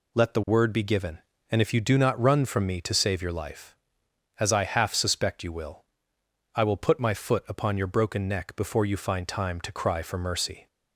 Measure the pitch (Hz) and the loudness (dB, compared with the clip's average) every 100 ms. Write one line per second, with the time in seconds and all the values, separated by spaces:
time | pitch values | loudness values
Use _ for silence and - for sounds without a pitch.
0 | _ 117 117 117 101 113 117 110 101 104 | _ 2 2 2 2 4 4 0 0 0
1 | 90 80 _ _ _ 113 110 120 104 135 | 0 -10 _ _ _ 0 2 2 4 4
2 | 131 117 123 147 131 98 95 90 - - | 4 4 4 4 2 0 0 -2 -2 0
3 | 104 92 90 85 73 - - _ _ _ | 0 0 -4 -6 -8 -14 -20 _ _ _
4 | _ _ _ - 104 104 95 120 107 - | _ _ _ -2 2 2 2 0 0 0
5 | 104 - 98 - 87 82 76 - _ _ | -2 0 -2 -2 -10 -8 -10 -12 _ _
6 | _ _ _ _ _ - 107 101 - 160 | _ _ _ _ _ -2 0 2 2 2
7 | 120 104 - 110 - 104 107 98 95 113 | 0 -2 0 -2 -2 -4 -2 -2 0 0
8 | 110 101 98 98 - - 101 117 104 98 | 0 0 -2 -4 -6 -6 -2 0 0 -2
9 | - 92 90 - 95 87 - - 104 85 | -2 -4 -4 -4 -4 -4 -8 -4 -2 -2
10 | - 92 90 87 - - _ _ _ | -6 -6 -4 -4 -6 -8 _ _ _